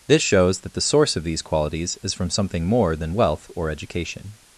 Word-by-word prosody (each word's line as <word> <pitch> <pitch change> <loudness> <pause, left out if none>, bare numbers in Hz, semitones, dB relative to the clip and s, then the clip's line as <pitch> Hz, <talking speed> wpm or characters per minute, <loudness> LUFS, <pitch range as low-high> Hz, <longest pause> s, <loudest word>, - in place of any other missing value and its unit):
This 150 +3 +6
shows 95 -1 +4
that - - -13
the 90 - -5
source 150 - +4
of 90 - -4
these 80 -1 -4
qualities 80 +3 -2
is 95 - -2
from 90 -1 -4
something 90 -2 -2
more 105 -5 +2
than 80 +1 -6
wealth - - 0
or 80 -3 -4
education. 85 +6 -8
90 Hz, 210 wpm, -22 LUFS, 80-100 Hz, -, This